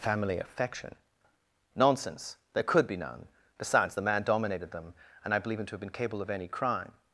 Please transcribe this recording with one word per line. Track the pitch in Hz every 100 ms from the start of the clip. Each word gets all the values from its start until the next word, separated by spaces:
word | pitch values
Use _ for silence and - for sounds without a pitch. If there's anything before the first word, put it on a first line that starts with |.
"Family | 113 107 101 90
affection?" | - - 123 - - - _ _ _ _ _ _ _
"Nonsense! | - 131 131 - 80 - - _
There | -
could | - 170 127
be | 92
none. | 71 60 - _ _ -
Besides | - 123 92
the | - 101
man | 104
dominated | 107 110 107 92 85
them; | 85 82 - - - 101
and |
I | 104
believe | 113 110
him | 104
to |
have | 98
been | 101
capable | - 120 107
of | 95
any | 98 90
crime." | - 127 104 90 - _